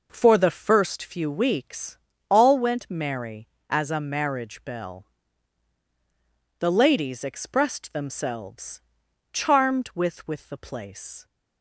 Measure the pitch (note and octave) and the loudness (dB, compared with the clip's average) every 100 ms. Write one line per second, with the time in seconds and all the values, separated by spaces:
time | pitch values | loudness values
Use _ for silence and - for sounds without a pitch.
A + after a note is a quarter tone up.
0 | _ - A#3+ G#3+ F3 - - G#3+ F#3 - | _ 4 6 6 4 0 2 2 2 -6
1 | - F3 D3+ D3 C4 D#3 - - - - | -10 -6 -4 0 0 0 -6 -12 -12 -14
2 | _ _ _ G#3 B3 C#4 A#3+ B3 - E3+ | _ _ _ 6 6 6 0 -4 -6 -6
3 | D3 C3+ A#2 G#2+ G#2+ _ _ D3 D3 D#3 | -4 -4 -6 -10 -16 _ _ -2 0 -4
4 | D3 C#3+ D3 C3 A2 - - A#2 F#2+ F2+ | -4 -4 -2 -4 -8 -12 -12 -10 -10 -14
5 | - _ _ _ _ _ _ _ _ _ | -18 _ _ _ _ _ _ _ _ _
6 | _ _ _ _ _ _ F3 F#3 C#4+ C4 | _ _ _ _ _ _ 0 4 4 4
7 | C#3 B2+ C#3 - - - F#3+ - - D3+ | -2 -6 -8 -8 -4 -2 -2 -4 -8 -8
8 | C#3+ - C3+ A#2 G2+ A#2 - - _ _ | -6 -6 -6 -6 -10 -14 -14 -14 _ _
9 | _ _ _ - - C#4 C4 C4 A#3+ E3+ | _ _ _ -6 2 4 4 0 -4 -2
10 | F3 - - D3+ _ C#3 - B2 G2+ G2 | -4 -4 -10 -10 _ -14 -10 -12 -10 -14
11 | - - _ _ _ _ | -14 -16 _ _ _ _